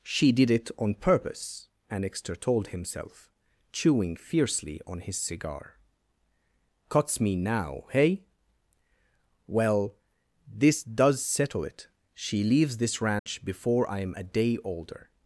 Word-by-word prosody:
"She 145 -4 +4
did 130 +1 +5
it 115 0 +2
on 105 -3 0
purpose," 100 - 0 0.2
Annixter 95 -3 -6
told 110 +2 -1
himself, 90 0 -10 0.4
chewing 105 - +2
fiercely 75 0 -1
on 90 -2 -10
his 95 0 -6
cigar. 80 -4 -7 1.1
"Cuts 150 -2 +2
me 100 -4 +1
now, 110 +6 -3
hey? 160 +9 +4 1.2
Well, 105 -2 +1 0.5
this 150 +1 +4
DOES 130 +4 +3
settle 140 +1 0
it. - - -14 0.3
She 105 -1 -2
leaves 130 +2 +3
this 120 0 -1
ranch 105 -1 -2
before 120 +6 0
I'm 95 -2 -5
a 95 - -9
day 110 +5 0
older." 85 -4 -10
110 Hz, 120 wpm, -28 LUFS, 95-130 Hz, 1.2 s, did